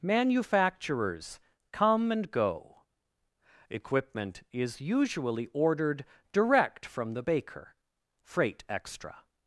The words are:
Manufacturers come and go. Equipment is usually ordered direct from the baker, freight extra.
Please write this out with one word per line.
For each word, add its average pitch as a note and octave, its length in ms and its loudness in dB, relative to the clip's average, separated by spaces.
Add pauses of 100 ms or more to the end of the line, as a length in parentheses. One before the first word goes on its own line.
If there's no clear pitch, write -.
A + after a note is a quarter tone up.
Manufacturers F#3 1400 0 (320)
come A3 400 2
and A3 200 -4
go. G2+ 500 -2 (880)
Equipment A2 720 -2 (100)
is B2 300 -4
usually C3+ 720 -2
ordered D3 540 0 (260)
direct A3+ 540 2
from A2+ 260 -6
the A#2+ 100 -6
baker, B2+ 540 -4 (480)
freight - 460 0
extra. - 560 -8 (220)